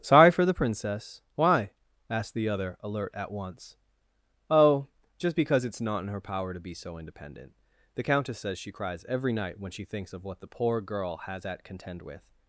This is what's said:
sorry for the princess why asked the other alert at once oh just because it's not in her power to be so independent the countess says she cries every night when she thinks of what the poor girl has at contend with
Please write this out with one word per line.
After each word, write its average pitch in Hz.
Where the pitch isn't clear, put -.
sorry 160
for 180
the 185
princess 110
why 151
asked 113
the 110
other 95
alert 104
at 101
once 95
oh 151
just 175
because 147
it's 120
not 107
in 101
her 101
power 95
to 90
be 85
so 85
independent 73
the 127
countess 139
says 98
she 101
cries 90
every 127
night 98
when 95
she 101
thinks 98
of 92
what 95
the -
poor 117
girl 98
has 95
at 92
contend 90
with -